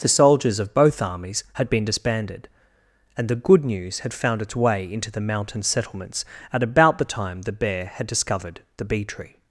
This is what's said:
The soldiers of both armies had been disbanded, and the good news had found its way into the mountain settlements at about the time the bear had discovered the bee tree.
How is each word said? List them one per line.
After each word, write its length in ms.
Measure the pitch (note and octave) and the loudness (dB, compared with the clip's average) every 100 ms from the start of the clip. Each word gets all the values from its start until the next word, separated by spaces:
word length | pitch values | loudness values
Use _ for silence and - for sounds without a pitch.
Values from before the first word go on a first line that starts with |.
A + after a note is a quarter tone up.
The 60 | B2 | 2
soldiers 500 | - C#3+ C#3+ A#2+ G#2 | 6 8 8 2 -2
of 160 | G2+ | -2
both 260 | - D3+ - | 4 4 2
armies 440 | G2 F2+ F#2 G#2 - | -6 -6 -8 -10 -8
had 160 | - B2 | -6 -2
been 160 | A2+ | 0
disbanded, 640 | G#2+ - B2 A2 G2+ F#2 - _ _ _ _ _ _ | 0 -2 -2 -4 -6 -10 -16 _ _ _ _ _ _
and 120 | - A2+ | -6 -2
the 80 | |
good 280 | A#2+ - F#3 | -2 6 6
news 360 | C#3 G2 F2+ - | 6 -4 -6 -8
had 160 | A#2+ | -8
found 260 | - B2 A2+ | -2 -2 -2
its 140 | G#2+ | -4
way 360 | B2 A#2+ G2+ F#2 | 0 2 2 -4
into 200 | A2 G#2+ | -8 -6
the 100 | G#2+ | -6
mountain 400 | G#2 G#2+ G#2 A2 | -4 -4 -4 -6
settlements 640 | G2+ - - F#2+ F#2 - - - - | -2 -2 -4 -10 -10 -10 -12 -16 -6
at 120 | B2+ | -2
about 340 | A#2+ C3+ D#3+ - | 2 6 6 4
the 80 | |
time 380 | C3+ - F#2+ F2+ | -4 -4 -6 -6
the 80 | F#2 | -8
bear 340 | G#2 G#2+ F#2 | -4 -2 -2
had 220 | F#2 - A2+ | -6 -8 -4
discovered 540 | A2+ - F#2+ E2+ E2 _ - | -4 -2 -4 -6 -14 _ -12
the 80 | |
bee 200 | G#2+ G#2+ | -4 -4
tree. 300 | G2+ - F2 _ _ | -4 -10 -14 _ _